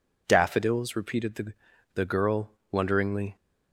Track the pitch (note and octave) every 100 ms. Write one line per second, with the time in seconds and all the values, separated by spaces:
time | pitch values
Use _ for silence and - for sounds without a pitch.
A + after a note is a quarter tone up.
0 | _ _ - F#2+ F2 G#2+ A2 A#2+ A#2+ A2+
1 | G2 A#2 A2 A2 G#2+ - _ _ _ -
2 | F#2+ F#2+ G2+ G#2+ G#2+ _ _ G2 F#2 G2
3 | G2 G2+ G2 - _ _ _